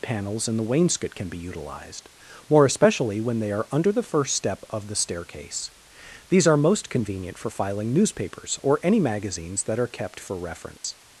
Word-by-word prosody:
Panels 110 -1 -3
in 115 -1 -1
the 115 - -1
wainscot 165 +9 +2
can 100 - -8
be 90 - -10
utilized, 85 +1 -12 0.4
more 150 -1 +9
especially 130 - +3
when 115 0 -2
they 105 -2 -3
are 105 +2 -2
under 160 +8 +3
the 245 +3 0
first 145 -7 0
step - - -2
of 105 -2 -7
the 105 - -9
staircase. 85 -3 -4 0.6
These 180 -1 +6
are 155 -2 +8
most 160 +9 +3
convenient 95 -6 -4
for 115 - -7
filing 105 +2 -3
newspapers 200 +6 0
or 140 +2 +3
any 195 +7 +4
magazines 100 - -2
that 110 +2 -3
are 125 - +1
kept - - -9
for - - -8
reference. - - -9
115 Hz, 180 wpm, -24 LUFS, 105-150 Hz, 0.6 s, more